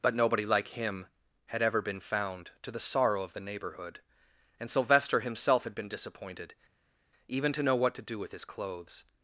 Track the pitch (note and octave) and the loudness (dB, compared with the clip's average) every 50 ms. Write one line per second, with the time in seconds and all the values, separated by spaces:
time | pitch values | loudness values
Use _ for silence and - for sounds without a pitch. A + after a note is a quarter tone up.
0 | - B2 A#2 A#2+ A#2+ A2+ A2+ G#2+ G#2+ G#2+ A2 G#2 G#2 - - A#2+ A#2 G#2+ G2 F#2+ | 2 2 4 4 4 4 4 2 2 2 2 2 2 -2 -6 -4 -2 -2 -4 -4
1 | F#2+ - _ _ _ _ _ _ _ - - A2+ A2+ A2+ G#2+ A2 G2+ G#2 F#2+ F#2+ | -10 -12 _ _ _ _ _ _ _ -6 0 2 2 4 4 2 0 0 -6 -6
2 | - - G#2+ G#2 G#2 G2 F#2 F#2 F2 - - _ - - A2+ A#2 - - - C#3 | -4 -2 -2 0 0 -2 -4 -8 -12 -16 -18 _ -12 -10 -8 -6 -6 -2 2 2
3 | B2+ A2+ G#2 G2 F#2+ F2+ - G2+ G2 G2+ G#2 G2+ - F2+ - - F2 F2 E2 - | 4 4 2 0 -2 -4 -8 -10 -8 -8 -8 -6 -8 -8 -8 -8 -10 -10 -12 -14
4 | _ _ _ _ _ _ _ _ _ _ _ _ A#2 A#2 - C3+ B2 A2+ C#3 C#3+ | _ _ _ _ _ _ _ _ _ _ _ _ -10 0 0 0 6 6 6 6
5 | - - - A#2+ G#2+ A#2+ A2+ - - D3 C3+ A#2+ - A2+ G2+ - G#2 G2+ G2+ G2 | 6 4 2 2 2 0 -6 -2 4 4 4 4 4 -2 -8 -8 -8 -6 -8 -8
6 | - G#2 - - G#2+ F#2+ F2+ - F2 E2+ - _ _ _ _ _ _ _ _ _ | -8 -10 -10 -12 -12 -12 -10 -12 -12 -14 -16 _ _ _ _ _ _ _ _ _
7 | _ _ _ _ _ - B2+ C3+ C#3 D3 C#3+ D3 C#3+ C3+ C3 A#2+ B2+ B2 - - | _ _ _ _ _ -4 -2 0 0 0 0 2 2 2 4 4 4 2 0 -2
8 | A2 - A#2 G#2 F#2+ F2 - F2+ - - - - G2+ G2 F#2 F2 F2 - - - | -8 -8 -6 -6 -6 -8 -8 -12 -12 -12 -6 -6 -4 -4 -4 -8 -10 -14 -18 -20
9 | - _ _ _ | -20 _ _ _